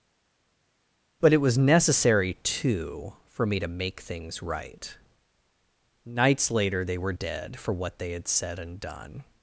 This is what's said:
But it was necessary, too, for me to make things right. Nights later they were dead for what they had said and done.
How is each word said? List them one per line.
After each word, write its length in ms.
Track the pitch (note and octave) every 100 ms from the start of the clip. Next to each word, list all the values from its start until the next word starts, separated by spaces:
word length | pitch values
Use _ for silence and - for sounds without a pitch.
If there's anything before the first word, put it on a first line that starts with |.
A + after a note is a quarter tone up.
| _ _ _ _ _ _ _ _ _ _ _ _
But 120 | D#3
it 40 | D3+
was 180 | C#3 A#2+
necessary, 760 | C3+ E3 E3 C#3 B2 G#2+ F#2 -
too, 720 | - - C#3 F#2+ D2+ D2 F#2 - _
for 160 | - A2
me 140 | G2
to 80 | F2
make 320 | F2 F#2 -
things 420 | - E2+ E2 -
right. 560 | F2+ D2+ - - - - _ _ _ _ _ _ _ _ _ _
Nights 460 | A#2+ A#2+ C3 C#3 -
later 340 | A#2 G2 F#2
they 140 | F2+ F2+
were 160 | F#2+
dead 460 | F2+ F2 D#2+ - B2
for 160 | -
what 260 | F2+ F2 -
they 140 | F2+
had 160 | F2 -
said 280 | - F2 F2
and 220 | E2+ F#2
done. 460 | E2 D2 C#2+ B2+ - _